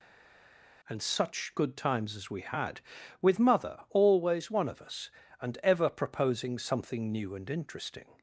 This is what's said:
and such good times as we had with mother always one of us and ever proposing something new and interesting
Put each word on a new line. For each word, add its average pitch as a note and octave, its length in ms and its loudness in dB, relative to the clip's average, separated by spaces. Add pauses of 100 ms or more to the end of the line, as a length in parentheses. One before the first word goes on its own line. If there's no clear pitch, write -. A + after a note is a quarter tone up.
(880)
and A2 120 -6
such - 540 -2
good C3 220 0
times A2 380 -2
as G2+ 160 -12
we G2 100 -6
had - 400 -6 (400)
with F#3 180 4
mother A#3 520 2
always F3 600 4
one F#3+ 180 0
of - 120 -10
us - 300 -14 (300)
and B2 220 -6
ever F3 260 4
proposing B2+ 680 -2
something A#2 540 -4
new G2+ 240 -4
and F#2+ 160 -10
interesting - 720 -10